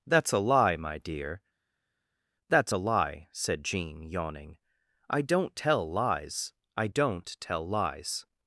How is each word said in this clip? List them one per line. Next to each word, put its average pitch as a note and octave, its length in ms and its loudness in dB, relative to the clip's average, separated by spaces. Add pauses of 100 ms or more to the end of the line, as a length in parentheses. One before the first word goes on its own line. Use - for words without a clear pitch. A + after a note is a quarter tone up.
That's E3 260 4
a G#2+ 60 4
lie, G#2+ 380 6
my D#2 200 -6
dear, D2+ 440 -6 (1080)
that's D#3 240 4
a G#2 60 2
lie," F2 540 0
said D2+ 340 -4
Jean, D#2+ 380 -4
yawning." D#2+ 560 -6 (500)
I C#3+ 140 0
don't F3 320 0
tell A2 360 0
lies! F2 640 -2 (240)
I A2 120 0
don't G#2 520 -2
tell E2 260 -4
lies F2 600 -4 (200)